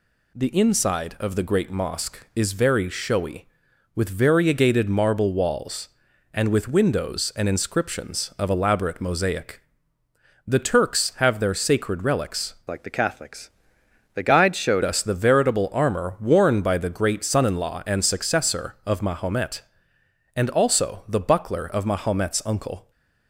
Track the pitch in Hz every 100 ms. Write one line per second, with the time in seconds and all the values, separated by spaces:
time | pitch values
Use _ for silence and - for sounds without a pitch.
0 | _ _ _ 123 127 175 226 208 104 87
1 | 82 - 104 95 90 98 82 95 90 82
2 | - - - - 104 98 127 123 90 -
3 | - 107 80 - _ _ _ _ _ -
4 | 104 95 131 165 165 139 127 120 104 101
5 | 107 107 101 92 87 73 - - - _
6 | _ _ _ - 110 107 120 165 214 101
7 | 78 52 - - 104 95 - 170 170 -
8 | - - - - 95 92 98 104 90 -
9 | 92 87 95 85 - - _ _ _ _
10 | _ _ _ _ - 131 - 240 196 -
11 | - - 127 107 107 95 - 143 - 87
12 | 117 120 73 - - - - 87 - -
13 | 107 - 73 - - _ _ _ _ _
14 | _ - 95 147 190 - - 98 90 -
15 | 107 92 113 135 135 107 98 120 147 90
16 | 90 98 107 175 185 110 92 90 87 85
17 | 107 107 - 139 123 87 85 85 - 98
18 | - 95 - 165 - 85 - - - 101
19 | 101 85 92 110 80 - _ _ _ _
20 | _ _ _ - 123 160 233 - 82 -
21 | - 104 90 170 - 85 82 101 104 98
22 | - 98 92 - 107 104 - 90 _ _
23 | _ _